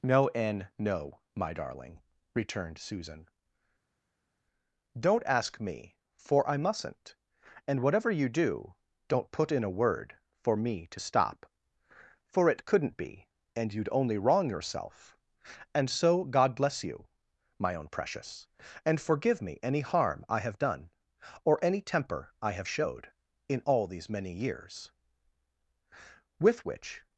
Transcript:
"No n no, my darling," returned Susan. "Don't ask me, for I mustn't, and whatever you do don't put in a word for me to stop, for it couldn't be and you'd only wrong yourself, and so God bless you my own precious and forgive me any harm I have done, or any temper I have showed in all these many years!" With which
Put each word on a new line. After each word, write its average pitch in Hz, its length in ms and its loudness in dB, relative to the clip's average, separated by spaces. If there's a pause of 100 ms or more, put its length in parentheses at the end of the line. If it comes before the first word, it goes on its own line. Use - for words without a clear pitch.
"No 131 300 4
n 107 360 -2 (100)
no, 90 420 -2 (140)
my 85 180 -4
darling," 65 480 -10 (320)
returned 90 460 -6
Susan. 80 480 -12 (1700)
"Don't 202 260 4
ask - 340 0
me, 82 380 -8 (180)
for - 320 2
I 143 100 0
mustn't, - 580 -6 (520)
and 139 140 0
whatever 202 300 2
you 147 180 2
do 117 460 0 (320)
don't - 240 0
put 156 200 0
in 135 120 2
a 95 120 -2
word 95 440 0 (240)
for 113 120 4
me 107 340 -2
to - 120 -14
stop, - 480 0 (840)
for 175 160 6
it - 160 2
couldn't 165 320 2
be 80 320 -12 (260)
and 113 180 -2
you'd 104 200 -4
only 120 260 2
wrong 143 320 2
yourself, - 680 -10 (560)
and 135 160 2
so 175 360 2
God 131 320 4
bless 139 260 -2
you - 240 -8 (540)
my 90 160 -2
own 76 100 -10
precious - 640 -10 (360)
and 156 160 2
forgive 165 400 0
me 80 220 -8
any 135 200 0
harm 120 460 0
I 110 120 0
have 104 180 -6
done, 87 320 -2 (540)
or 151 180 4
any 190 180 2
temper 135 520 -4 (100)
I 107 80 0
have 95 180 -6
showed - 460 -4 (380)
in 131 160 0
all 123 200 4
these 87 220 -10
many 98 240 -6
years!" - 640 -8 (1500)
With 226 240 4
which - 400 -10 (140)